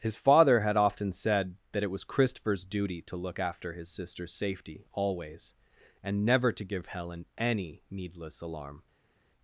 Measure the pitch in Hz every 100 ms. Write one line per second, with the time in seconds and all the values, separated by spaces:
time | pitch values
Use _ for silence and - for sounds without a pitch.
0 | 113 - - 147 147 120 104 104 104 -
1 | 101 - 110 104 92 90 _ 107 101 95
2 | - - 131 - - 98 92 104 101 85
3 | - 90 90 90 90 - 87 85 85 -
4 | 87 - 87 - 101 92 - 76 - -
5 | 101 90 80 78 - _ _ _ - _
6 | 95 101 107 123 123 - 95 98 - 90
7 | 87 85 85 - 117 113 85 78 _ 98
8 | 90 87 80 - 85 80 71 73 _ _
9 | _ _ _ _